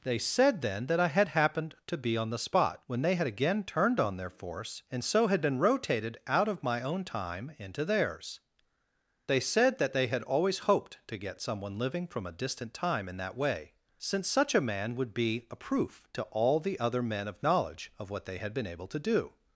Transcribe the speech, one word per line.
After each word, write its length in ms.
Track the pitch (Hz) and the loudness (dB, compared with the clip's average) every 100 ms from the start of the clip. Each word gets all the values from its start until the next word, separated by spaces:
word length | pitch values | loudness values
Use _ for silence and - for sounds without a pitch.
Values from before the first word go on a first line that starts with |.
"They 140 | 131 117 | 0 0
said 460 | - - 277 208 | 2 4 4 4
then 240 | 120 98 131 | -2 -2 0
that 120 | 170 | 2
I 100 | 175 | 4
had 180 | 151 208 | 4 4
happened 480 | 165 151 - 156 - | 4 4 2 -6 -10
to 100 | - | -8
be 220 | 165 123 113 | -4 0 0
on 140 | 113 | 0
the 80 | 117 | -4
spot 420 | - 185 113 - - | 2 4 4 0 -4
when 160 | 123 | 0
they 100 | 156 | 2
had 140 | 180 143 | 2 0
again 360 | 101 143 214 | 0 0 0
turned 360 | 190 156 208 233 | -2 0 2 2
on 180 | 110 92 | 0 -2
their 140 | 90 | -8
force 500 | - 90 87 110 - _ | -8 -8 -8 -8 -12 _
and 140 | 127 | -6
so 240 | - 214 220 | 2 4 4
had 140 | 190 | 4
been 180 | 147 131 | 2 4
rotated 580 | 185 269 - 120 113 117 | 4 4 0 0 -2 -8
out 220 | - 143 208 | 0 2 2
of 160 | 190 | 0
my 180 | 127 120 | -2 -2
own 220 | 127 185 | -2 -4
time 520 | 180 113 90 87 135 151 | -4 -4 -4 -6 -8 -10
into 260 | 98 92 | -10 -6
theirs. 540 | 160 214 120 78 - - _ _ _ _ _ _ _ _ - | -2 0 0 -2 -12 -14 _ _ _ _ _ _ _ _ 0
They 120 | 135 | 0
said 380 | - 214 175 - | 2 4 4 2
that 160 | 135 | 0
they 140 | 135 127 | 2 0
had 160 | 123 | 0
always 420 | - 135 190 185 | 0 2 2 0
hoped 320 | - 190 - - - | 4 2 2 -20 -12
to 140 | 104 | -8
get 200 | 98 - | -8 -6
someone 360 | - 104 101 101 | -6 -4 -4 -4
living 300 | 127 175 175 | -2 -2 -4
from 180 | 120 | -6
a 80 | 90 | -6
distant 400 | 85 131 - 113 | -6 -6 -4 -8
time 340 | - 175 131 95 | -4 -2 -2 -4
in 100 | 92 | -6
that 200 | 92 117 | -6 -2
way, 380 | 143 92 78 _ _ _ | -2 -2 -8 _ _ _
since 280 | - 196 185 | -4 -2 0
such 280 | 269 285 | 2 4
a 120 | 220 127 | 2 2
man 280 | 98 107 | -2 -4
would 180 | 120 123 | -2 -4
be 320 | 110 113 113 - | 0 0 0 -6
a 40 | |
proof 520 | - - 269 - - _ | -16 -4 -2 -2 -6 _
to 100 | - 110 | -8 -4
all 280 | 107 120 156 | 2 4 4
the 200 | 175 190 | 0 -2
other 240 | 120 123 | 0 0
men 240 | 120 104 104 | -2 -2 -4
of 160 | 92 | -2
knowledge 500 | 147 175 87 80 - - | 0 2 0 -8 -14 -12
of 100 | 98 | -6
what 160 | 98 | -6
they 140 | - 92 | -6 -6
had 160 | 104 | -6
been 120 | 120 101 | -4 -6
able 200 | 85 92 | -8 -8
to 120 | 151 | -4
do. 360 | 214 214 101 _ _ | 0 0 0 _ _